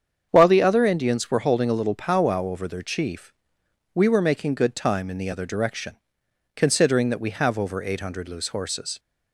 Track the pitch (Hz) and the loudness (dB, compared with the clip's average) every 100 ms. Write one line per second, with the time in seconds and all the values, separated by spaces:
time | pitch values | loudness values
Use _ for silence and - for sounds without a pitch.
0 | _ _ _ 175 175 190 185 220 233 175 | _ _ _ 6 8 6 4 2 2 2
1 | 123 120 - 120 147 120 120 113 107 104 | 0 -2 -2 -2 2 2 2 0 -2 -4
2 | - 185 151 92 92 92 92 90 - - | -2 0 2 0 -4 -6 -8 -8 -8 -4
3 | 135 85 - _ _ _ _ _ _ 175 | -4 -6 -16 _ _ _ _ _ _ 0
4 | 214 220 170 143 151 131 120 - - 98 | 2 4 2 0 -2 0 0 0 -2 -2
5 | 92 92 95 90 90 101 113 - - - | -4 -6 -6 -6 -6 -2 -4 -4 -12 -14
6 | _ _ _ _ _ - 151 - 151 127 | _ _ _ _ _ 0 0 4 4 4
7 | 120 110 110 101 135 107 95 95 95 98 | 0 -2 -6 0 -2 0 -4 -4 -6 -6
8 | 95 92 87 85 - 107 92 - - - | -6 -8 -10 -10 -8 -8 -8 -8 -10 -12
9 | _ _ _ | _ _ _